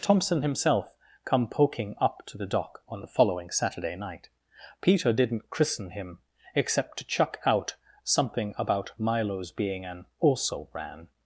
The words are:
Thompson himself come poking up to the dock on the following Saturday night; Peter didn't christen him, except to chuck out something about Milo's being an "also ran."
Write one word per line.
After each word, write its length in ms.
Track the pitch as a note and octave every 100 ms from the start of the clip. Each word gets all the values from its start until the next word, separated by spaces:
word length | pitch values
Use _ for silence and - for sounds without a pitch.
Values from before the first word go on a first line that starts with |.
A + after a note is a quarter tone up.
Thompson 400 | - G3+ - E3
himself 560 | C#3+ C3+ D#3+ A2 - _ _ _
come 240 | - B2+ A#2
poking 460 | - C#3+ - G#2 -
up 220 | B2+ - -
to 100 | G2+
the 100 | G2
dock 360 | G#2+ - - _
on 140 | G#2
the 60 | -
following 420 | - A2 F2+ F2
Saturday 460 | - G#2 - E2+
night; 340 | F2+ G2+ E2 - _ _ - - -
Peter 300 | - F#3+ B2+
didn't 380 | A2+ B2 A2+ _
christen 420 | - A#2 - F#2
him, 280 | G2+ F2+ F2 _ _ -
except 440 | C#3+ C3+ - - -
to 60 |
chuck 340 | - - D3+ -
out 300 | C#3 G#2+ - - _ _
something 500 | - - C3+ - G#2 -
about 320 | G#2+ G2+ G2 -
Milo's 520 | A2 A#2 G#2 F#2+ F2+
being 340 | - G2+ F#2+
an 200 | F#2 F2+ - _
"also 500 | D#3 C3 - D2 D#2
ran." 360 | D#2+ D2+ D#2 E2+ _